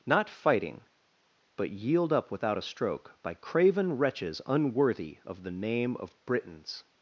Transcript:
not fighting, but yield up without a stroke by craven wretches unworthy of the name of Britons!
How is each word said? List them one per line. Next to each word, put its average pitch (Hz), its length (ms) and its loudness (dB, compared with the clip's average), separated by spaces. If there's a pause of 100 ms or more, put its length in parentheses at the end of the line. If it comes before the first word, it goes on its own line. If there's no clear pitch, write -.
not 185 240 4
fighting, 95 520 0 (760)
but 101 140 -2
yield 151 420 0
up 131 180 0
without 104 280 -2
a 92 40 -4
stroke - 600 -4
by 85 120 -6
craven 185 600 2
wretches 120 520 -2
unworthy 127 800 2
of 92 180 -12
the 92 80 -8
name 117 460 -2
of - 180 -10 (100)
Britons! 85 580 -6 (180)